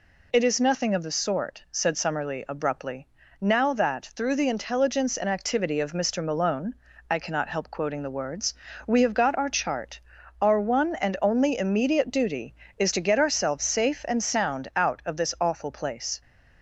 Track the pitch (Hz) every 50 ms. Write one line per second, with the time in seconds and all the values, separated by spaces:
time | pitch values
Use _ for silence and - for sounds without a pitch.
0 | _ _ _ _ - _ - 240 233 247 233 - 247 262 269 - 247 226 196 180
1 | 160 160 - - - 208 196 165 117 - _ - - _ - - - 175 156 -
2 | - 165 156 151 147 143 139 131 - - 143 143 156 139 131 _ - 135 127 131
3 | 139 _ _ _ - - - _ 190 202 214 240 262 285 285 220 185 147 135 123
4 | - - - - 226 254 277 262 294 262 226 208 - - 240 254 269 269 - 269
5 | 262 254 - - - 196 196 185 - - - 226 190 151 151 147 147 147 165 175
6 | 175 165 - 180 160 156 151 156 175 175 143 135 160 226 254 _ _ - - -
7 | - - 165 165 - - 160 151 - - - 160 156 - - - 156 147 147 147
8 | 143 139 131 135 135 131 151 202 - - - - - - - - - - 226 247
9 | 247 240 214 233 233 269 285 - 277 277 - - - - 147 123 110 - - -
10 | - - - - - - _ - 208 214 214 214 208 214 240 262 302 339 339 -
11 | - 196 190 - - 202 226 247 269 294 269 - 190 190 196 214 240 269 311 311
12 | - 254 - 269 254 196 151 127 113 131 - - - - - - 196 190 - 190
13 | 165 190 208 247 294 302 - - 185 156 147 139 - - - 220 226 262 294 -
14 | - - 240 233 220 - - 226 196 156 135 135 131 - _ 180 180 151 127 -
15 | - 170 156 156 170 - - - 175 170 160 - - 147 - - 160 139 120 117
16 | - - - - _ _ _ _ _ _ _ -